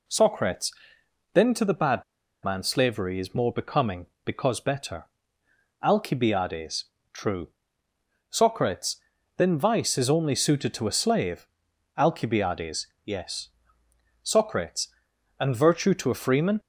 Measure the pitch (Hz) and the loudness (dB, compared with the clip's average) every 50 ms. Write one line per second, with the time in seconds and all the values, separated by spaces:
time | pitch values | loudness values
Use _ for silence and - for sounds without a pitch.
0 | _ _ - - 220 208 - - - 98 - - - - - - - - _ _ | _ _ 2 4 4 4 4 0 -2 -2 -2 -4 -6 -8 -8 -10 -20 -20 _ _
1 | _ _ _ _ _ _ _ 170 214 254 233 - 226 196 175 - 160 139 120 95 | _ _ _ _ _ _ _ 4 4 4 2 0 0 0 0 0 0 0 0 -2
2 | - _ _ _ _ _ _ _ - 98 95 95 92 - - 135 127 123 110 - | -4 _ _ _ _ _ _ _ -6 -6 -4 -4 -4 -2 2 2 2 2 2 -2
3 | 95 92 92 92 92 - - 123 120 120 113 - - - - 151 131 107 90 90 | -4 -4 -2 -4 -6 -4 -2 0 0 0 0 -2 -8 0 0 0 0 0 -4 -8
4 | 78 _ _ _ _ - 113 - - 131 123 - _ - 139 135 - - - 82 | -12 _ _ _ _ -8 -6 -2 -2 -2 -2 0 _ -4 -4 -4 -6 -10 -12 -12
5 | - _ _ _ _ _ _ _ _ _ _ _ _ _ _ _ - 151 202 208 | -14 _ _ _ _ _ _ _ _ _ _ _ _ _ _ _ 0 2 2 2
6 | 208 - 151 123 123 110 104 92 90 85 85 82 80 78 - - - _ _ _ | 0 -2 -2 0 2 2 2 0 -2 -2 -6 -8 -8 -8 -8 -10 -10 _ _ _
7 | _ _ - - - 110 98 90 82 - _ _ _ _ _ _ _ _ _ _ | _ _ -18 -6 -4 -4 -4 -4 -6 -10 _ _ _ _ _ _ _ _ _ _
8 | _ _ _ _ _ _ - - 226 226 226 - 143 104 90 - - - - _ | _ _ _ _ _ _ 2 2 2 2 4 0 -2 -2 -2 -4 -6 -8 -8 _
9 | _ _ _ _ _ _ _ - 180 185 175 143 147 214 233 185 - - - 147 | _ _ _ _ _ _ _ 0 2 2 2 2 2 2 2 0 0 -2 -2 0
10 | 127 123 151 170 165 147 127 - - - 151 139 - 123 - - 117 101 - - | 2 2 2 2 2 0 0 0 2 0 0 0 0 -6 -4 -2 -4 -2 -2 0
11 | - 226 233 190 110 90 85 - - _ _ _ _ _ _ _ _ _ _ - | 0 0 0 0 0 -2 -6 -8 -14 _ _ _ _ _ _ _ _ _ _ 2
12 | - 135 131 - - 113 113 107 98 92 87 82 85 80 76 - - _ _ _ | 2 2 2 0 -4 0 0 0 2 0 -2 -4 -8 -8 -8 -10 -10 _ _ _
13 | _ 107 101 92 85 - - - - _ _ _ _ _ _ _ _ _ _ _ | _ -8 -8 -8 -6 -10 -12 -12 -12 _ _ _ _ _ _ _ _ _ _ _
14 | _ _ _ _ _ - - 220 214 - - 98 85 80 _ - - - _ _ | _ _ _ _ _ 2 4 4 4 4 -4 -4 -4 -4 _ -10 -10 -10 _ _
15 | _ _ _ _ _ _ _ _ 139 139 127 110 147 165 170 - - 196 185 - | _ _ _ _ _ _ _ _ -2 -2 2 4 4 4 4 4 2 2 2 2
16 | - 135 110 - - 131 127 143 160 190 214 214 _ | 0 -2 -2 -2 0 2 2 2 2 0 0 0 _